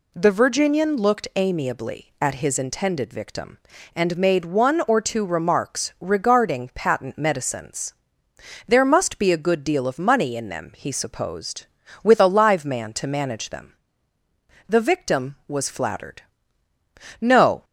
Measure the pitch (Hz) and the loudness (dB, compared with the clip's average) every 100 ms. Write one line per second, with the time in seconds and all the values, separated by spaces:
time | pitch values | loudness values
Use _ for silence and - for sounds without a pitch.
0 | _ 180 202 196 262 247 294 294 311 294 | _ 2 2 4 2 4 2 2 0 2
1 | 202 208 - 196 190 170 131 120 113 - | 0 0 -4 -2 0 -2 -4 -6 -8 -10
2 | _ _ 147 131 147 135 131 - 196 165 | _ _ -4 0 -2 -2 -6 -4 -4 -2
3 | 107 - 104 - - - _ - - - | -6 -8 -10 -12 -12 -18 _ -20 -14 -4
4 | 170 175 190 185 170 196 254 330 - 220 | -2 2 2 2 0 0 2 2 0 0
5 | 214 220 196 170 170 151 101 - - _ | 0 -4 -2 -2 2 0 -2 -8 -10 _
6 | 175 202 226 247 208 127 123 - 185 160 | -2 0 4 2 2 -4 -8 -6 -2 -2
7 | 131 - 156 135 - 98 73 - - _ | -4 -4 -2 -2 -6 -10 -14 -14 -14 _
8 | _ _ _ _ - - - 240 269 320 | _ _ _ _ -20 -20 2 2 6 4
9 | 381 - 190 165 165 165 139 147 127 127 | 2 0 0 2 0 -2 0 -2 -2 -2
10 | 190 262 139 117 110 82 78 - 143 127 | 0 0 0 -6 -8 -10 -12 -12 -8 -8
11 | - - 98 82 - - - _ _ - | -10 -8 -8 -8 -12 -14 -16 _ _ -4
12 | 202 226 190 202 214 185 143 123 110 107 | 4 6 6 6 4 2 -2 -6 -6 -8
13 | 139 143 139 110 - 69 - _ _ _ | -6 -4 -6 -8 -10 -12 -16 _ _ _
14 | _ _ _ _ _ _ - 220 226 370 | _ _ _ _ _ _ 0 0 2 -2
15 | - 147 127 143 - 143 135 - 120 95 | 0 -2 -2 -14 -8 -6 -6 -6 -6 -6
16 | - - _ _ _ _ _ _ _ _ | -12 -20 _ _ _ _ _ _ _ _
17 | - - 226 254 139 85 _ | -20 -6 4 6 6 2 _